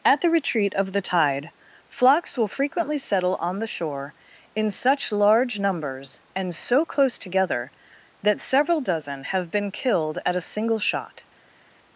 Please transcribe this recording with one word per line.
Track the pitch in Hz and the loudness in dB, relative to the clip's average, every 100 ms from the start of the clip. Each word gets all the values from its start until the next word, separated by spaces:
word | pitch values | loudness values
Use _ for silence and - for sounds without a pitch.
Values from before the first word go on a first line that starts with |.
At | 226 285 | 4 4
the | 349 | 4
retreat | 330 - 233 202 - | 2 0 0 0 0
of | 190 | -2
the | 196 | -2
tide | - 175 147 135 151 _ - - _ | 0 2 2 0 -6 _ -20 -20 _
flocks | - 247 311 - - | 2 4 4 0 -2
will | 214 | -2
frequently | - 285 - 285 294 | 0 -2 -2 -2 -4
settle | - 196 180 185 | 0 0 0 0
on | 170 196 | -2 -4
the | 220 | -6
shore | - 160 139 143 _ _ - _ 214 | -4 -4 -4 -8 _ _ -20 _ -2
in | 214 | -2
such | 196 262 285 - | 0 2 0 0
large | 208 202 226 254 214 | 2 4 4 2 -2
numbers | 196 175 147 131 139 - _ | -2 -2 -4 -8 -10 -12 _
and | 190 185 | -6 -4
so | 165 - 254 320 | -2 2 2 2
close | - 269 - | 2 0 0
together | 185 185 185 127 127 _ _ - _ _ | -2 0 0 -2 -6 _ _ -20 _ _
that | 208 208 | 0 0
several | - 262 294 330 | 2 2 2 0
dozen | 233 165 147 139 | 0 -2 -4 -10
have | 135 190 170 | -4 -4 -2
been | 208 202 | -4 -4
killed | - 262 190 156 156 | -4 0 2 0 -2
at | - 180 | -2 -2
a | - | -2
single | 214 226 220 | -4 -2 0
shot. | - 147 - - _ _ _ _ _ _ _ | -2 -4 -8 -18 _ _ _ _ _ _ _